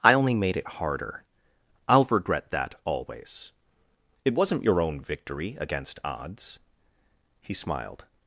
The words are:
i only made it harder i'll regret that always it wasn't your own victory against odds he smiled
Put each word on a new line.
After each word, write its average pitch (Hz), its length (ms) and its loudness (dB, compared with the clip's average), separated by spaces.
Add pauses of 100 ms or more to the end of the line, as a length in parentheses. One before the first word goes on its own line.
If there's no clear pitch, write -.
i 120 100 10
only 131 220 4
made 95 200 2
it - 120 -4
harder - 580 -6 (640)
i'll 131 180 6
regret 92 460 0
that 67 320 -4
always - 680 -6 (760)
it 131 80 4
wasn't 165 300 2
your 90 180 6
own 78 180 0
victory 76 600 -6
against 71 440 -4
odds 71 560 -10 (840)
he - 120 -8
smiled 60 540 -6 (180)